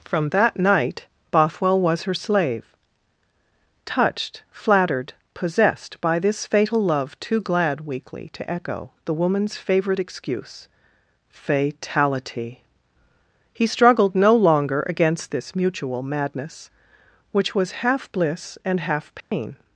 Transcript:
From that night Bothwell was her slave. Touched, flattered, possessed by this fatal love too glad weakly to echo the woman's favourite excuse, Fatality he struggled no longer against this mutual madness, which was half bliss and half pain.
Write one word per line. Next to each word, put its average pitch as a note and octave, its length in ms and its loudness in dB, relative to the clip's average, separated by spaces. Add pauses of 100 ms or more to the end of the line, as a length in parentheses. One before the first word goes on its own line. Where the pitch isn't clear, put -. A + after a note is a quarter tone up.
From D#3 260 -2
that G3+ 300 0
night F3+ 480 0 (240)
Bothwell F3+ 480 2
was E3+ 240 0
her F#3+ 100 -4
slave. E3+ 640 -2 (1080)
Touched, - 640 -2
flattered, F3+ 640 2 (200)
possessed - 680 0
by E3+ 180 0
this G3+ 260 -2
fatal G#3+ 380 2
love D3 360 0
too A3 200 -2
glad E3+ 420 -2
weakly - 480 -10
to - 200 -12
echo C#3 420 -6 (140)
the E3 80 -2
woman's F#3+ 440 0
favourite F#3+ 420 0
excuse, - 680 -8 (600)
Fatality C#3 1300 -2 (920)
he A3+ 140 0
struggled A3 480 4
no G3+ 200 6
longer D3 520 2
against E3 420 0
this - 260 -6
mutual F3+ 460 -2
madness, C#3+ 680 -6 (600)
which G3 220 0
was F#3 300 -2
half B3 280 0
bliss E3 540 -4
and F#3 140 0
half D#3 340 -4
pain. C3+ 420 -8 (200)